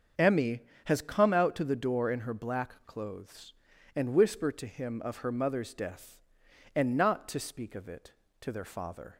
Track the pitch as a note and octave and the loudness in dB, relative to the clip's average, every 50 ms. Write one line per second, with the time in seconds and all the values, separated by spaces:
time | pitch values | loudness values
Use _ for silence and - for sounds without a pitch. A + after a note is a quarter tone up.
0 | _ _ _ - D#3+ G3 G3+ D#3+ B2+ A#2 A#2+ A#2+ - _ - - _ - D3+ C#3+ | _ _ _ 6 6 6 6 6 2 2 -2 -4 -8 _ -20 -12 _ 0 0 0
1 | - - - - G#3 G#3 F#3+ F3 F3+ E3 - - E3 C3+ C#3 C3+ B2+ B2+ B2 A#2+ | 0 -4 4 4 4 6 6 4 4 4 2 -2 0 0 0 0 0 0 2 2
2 | A#2+ A2+ B2 A#2+ A2 B2 A#2 G#2+ A#2 A#2 B2 B2+ B2 - - - _ - - A2 | 2 0 0 -2 -4 -6 -6 -6 -4 -4 -2 -2 -4 -6 -10 -20 _ -14 -10 -8
3 | G#2+ G#2 F#2+ F#2 G2 - - - - - _ _ _ _ _ _ - - _ D3+ | -8 -8 -8 -12 -14 -16 -20 -20 -20 -20 _ _ _ _ _ _ -20 -8 _ -2
4 | C3 B2 B2 E3+ A3 G#3 - - E3 D3 C3 - C#3 G#2+ - - C3 A#2+ A#2 A2 | -2 2 6 6 6 6 4 -2 -4 -4 -4 -4 -12 -12 -8 -8 -6 -6 -6 -4
5 | - A#2 A2+ - - B2 A#2+ A#2+ C3 C#3 C3+ B2+ A2+ - - - G#2 F2+ F2+ - | -6 -6 -6 -4 -4 -4 -2 0 -2 0 0 -2 -6 -6 -8 -8 -8 -8 -8 -12
6 | - - - - _ _ _ _ _ _ - - - - _ D3+ C3+ B2 A#2+ C#3+ | -18 -20 -20 -20 _ _ _ _ _ _ -20 -20 -20 -4 _ 0 2 2 4 4
7 | F3+ G#3+ G3+ - - - - C#3 - - - - A#2 G2+ - G2+ F#2+ - E2+ - | 4 2 2 0 -6 -8 -8 -8 -8 -8 -10 -12 -12 -10 -10 -12 -10 -10 -14 -14
8 | _ - _ _ _ _ _ _ - C3+ A2 G#2 F#2 - - G2+ F2+ F2 E2+ D#2+ | _ -20 _ _ _ _ _ _ -8 -6 -6 -6 -8 -8 -8 -6 -6 -6 -8 -10
9 | B1 A#1+ - | -14 -16 -16